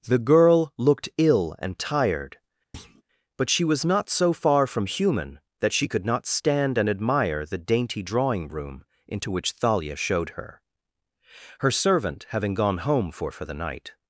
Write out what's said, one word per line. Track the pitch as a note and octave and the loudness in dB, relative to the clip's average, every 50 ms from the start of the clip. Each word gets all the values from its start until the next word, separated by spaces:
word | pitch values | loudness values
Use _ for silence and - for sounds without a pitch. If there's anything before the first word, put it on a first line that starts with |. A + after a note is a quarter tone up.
| _ | _
The | - B2 | 2 0
girl | B2 A2+ C3 D3+ E3 E3+ E3+ E3+ E3 D#3+ D3+ _ - | 0 4 4 6 6 8 6 6 4 2 -2 _ 0
looked | A#2+ C#3+ C#3+ - - - _ - | 2 2 2 2 -2 -8 _ 2
ill | D#3+ D#3+ C3+ G#2 F2 D#2+ E2 - | 4 4 4 4 2 -2 -6 -6
and | - F#2 F2+ | -6 -6 -6
tired, | - - - D3 D3 C3+ G#2 E2 C#2+ C#2 C2+ - _ _ _ _ _ _ _ - - - - _ _ _ _ _ _ _ _ _ | -6 -8 -4 0 0 2 2 0 -2 -4 -10 -14 _ _ _ _ _ _ _ -18 -18 -18 -20 _ _ _ _ _ _ _ _ _
but | - C3 - | -4 -2 -2
she | - - F3 | 0 0 2
was | D#3 D#3 C3+ - | 2 2 2 2
not | E3 F#3 G3+ G3 - | 0 0 0 0 0
so | - - F3+ F3 | 0 2 2 2
far | E3 - - D#3+ C#3+ C#3+ C#3 B2 | 0 2 2 4 4 4 2 2
from | - A#2 G2+ | 0 -4 -4
human | F#2 - - F#3+ G3 C#3+ F#2 D2 C#2 D2 - _ _ _ _ | -4 -2 0 0 0 0 0 -4 -6 -12 -18 _ _ _ _
that | - G2+ | -2 -2
she | - - C#3+ A2+ | 0 0 -2 -2
could | - G#2+ F#2 | -2 -2 -2
not | G#2+ A#2+ A#2+ - | 0 -2 -2 -2
stand | - - - - D#3 C#3+ C#3+ C#3 C#3 B2+ A#2 | -4 -4 0 0 0 0 2 0 0 2 2
and | G#2 G#2+ | 2 0
admire | G#2 F#2+ G#2+ A#2+ C3+ C#3+ A#2+ F2 D2+ D2+ D2+ | 0 0 0 0 2 2 0 0 -2 -4 -4
the | D#2 G2 F2+ E2+ | -6 -8 -8 0
dainty | - A2+ A#2+ B2 A#2 - A2 | 0 0 0 0 -2 -4 -8
drawing | F#2+ F2 G#2 B2 C3+ C#3 A#2 F#2 D#2+ | -6 -2 -2 0 0 0 -2 -2 -4
room | C#2+ C#2+ D#2 C#2+ C#2+ C2+ - - _ _ _ _ - | -6 -8 -8 -8 -8 -10 -14 -16 _ _ _ _ -8
into | - G2+ - A2 | -8 -6 -4 -4
which | F#2 F2+ - - | -4 -2 -4 -4
Thalia | - - - A#2 A2 F#2+ D#2+ D2 D2 | -4 -2 0 0 0 0 -2 -6 -8
showed | - - - G2 F2 E2 D#2 | -6 -4 -2 0 -2 -2 -4
her, | - - - - - _ _ _ _ _ _ _ _ _ _ _ _ _ _ _ - - - - - _ | -8 -12 -14 -14 -20 _ _ _ _ _ _ _ _ _ _ _ _ _ _ _ -20 -20 -20 -20 -10 _
her | - C3+ | 0 0
servant | A#2+ - - F#3+ F#3+ D#3+ A2+ F2 C#2+ - - - | 2 2 2 2 2 2 0 -2 -6 -8 -14 -6
having | - A2 G2 G#2 G2 | -4 -2 -2 -2 0
gone | F#2+ G#2+ G2+ F#2+ F2 | 2 2 0 0 0
home | E2 C#3 D3+ C3 G2 D#2+ | 0 0 0 0 0 -2
for | - - E2 C#2+ | -4 -6 -8 -8
for | - - D#2 | -6 -8 -10
the | D2 D2 | -10 -8
night. | D2 E2+ D#2+ C2 - _ - - _ _ | -6 -6 -8 -8 -10 _ -18 -20 _ _